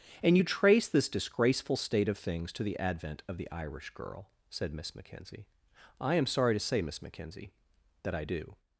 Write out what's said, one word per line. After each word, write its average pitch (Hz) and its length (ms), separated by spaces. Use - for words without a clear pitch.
"And 175 140
you 185 80
trace 202 440
this - 220
disgraceful - 680
state 104 320
of 101 80
things 85 360
to - 100
the 104 160
advent 82 480
of 90 120
the 95 140
Irish 78 400
girl?" - 400
said 78 240
Miss - 220
Mackenzie. - 520
"I 139 160
am 147 100
sorry 123 280
to 104 60
say, 110 220
Miss 73 200
Mackenzie, 80 520
that 92 120
I 78 80
do. 78 340